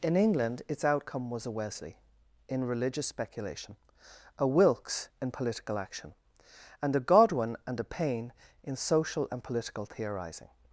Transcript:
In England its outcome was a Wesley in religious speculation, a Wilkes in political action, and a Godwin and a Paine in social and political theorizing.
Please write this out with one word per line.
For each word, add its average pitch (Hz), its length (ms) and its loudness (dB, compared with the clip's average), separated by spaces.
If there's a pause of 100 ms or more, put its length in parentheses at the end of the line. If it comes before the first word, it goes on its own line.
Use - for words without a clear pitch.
In 165 120 2
England 139 520 4
its - 160 -4
outcome 143 460 0
was 120 160 -6
a 123 60 -4
Wesley 107 460 -6 (520)
in 131 140 0
religious 127 420 0
speculation, 104 720 -6 (640)
a 139 80 2
Wilkes 147 640 4 (120)
in 131 80 -4
political 120 480 -4
action, 92 380 -10 (640)
and 139 140 0
a 139 60 4
Godwin 143 560 4 (100)
and 120 140 -6
a 110 40 -4
Paine 123 480 -4 (300)
in 135 140 -8
social 160 560 0
and 123 100 -8
political 113 420 -4
theorizing. 101 600 -8 (260)